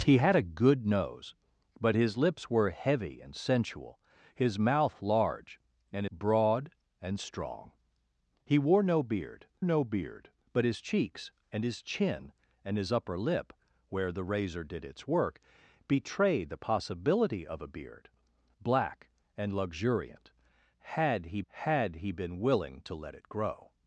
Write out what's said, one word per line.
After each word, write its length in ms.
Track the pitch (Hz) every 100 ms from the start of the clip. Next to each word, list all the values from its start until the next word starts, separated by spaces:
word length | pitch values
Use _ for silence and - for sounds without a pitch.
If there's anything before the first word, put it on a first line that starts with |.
He 120 | - 131
had 180 | 151
a 60 | 190
good 460 | 90 80 123 139 107
nose 480 | 101 73 62 - _ _ _ _ -
but 160 | 117
his 220 | 110 117 107
lips 300 | 165 165 -
were 220 | 117 101
heavy 520 | - 131 139 87 64
and 140 | 65
sensual, 640 | - - 127 110 - 60 - _ _ -
his 240 | - 123 101
mouth 420 | 110 147 143 -
large, 580 | 101 110 95 58 - - _ _ _
and 140 | 98 101
broad 580 | 82 104 110 110 117 143 _ _ _
and 160 | 90 101
strong. 540 | - - 69 57 - _ _ _ _ _ _ _
He 140 | _ 147
wore 260 | 143 196
no 180 | 190 165
beard 440 | 120 107 69 110 - _
no 180 | 180 160
beard, 460 | 120 104 69 55 - _ _
but 100 | 123
his 180 | 120 110
cheeks 520 | - 208 139 - - _ _
and 120 | 107
his 180 | 120 110
chin 520 | - - 196 78 67 _ _ _
and 140 | 98 104
his 160 | 92
upper 260 | 120 - 87
lip, 360 | 120 170 - - _ _ _
where 240 | 95 92
the 120 | 90
razor 380 | 90 104 98 85
did 220 | 76 85
its 220 | 71 - -
work, 340 | 165 98 - _ _ _ _ -
betrayed 640 | 139 - - 196 139 76
the 120 | 95
possibility 840 | - 107 - 87 101 208 208 101 78
of 160 | 80
a 100 | 73
beard, 360 | 78 65 57 - _ _ _ _ _
black 480 | 113 131 92 - - _ _ -
and 180 | 104 98
luxuriant, 720 | 92 82 117 113 64 - - _ _ _ _ _
had 460 | - - 156 107 82
he 140 | 104 92
had 480 | - - 151 104 82
he 140 | 101
been 300 | 90 90 87
willing 420 | 120 120 71 65
to 140 | - 82
let 180 | 76
it 140 | - _
grow. 420 | 107 107 - - _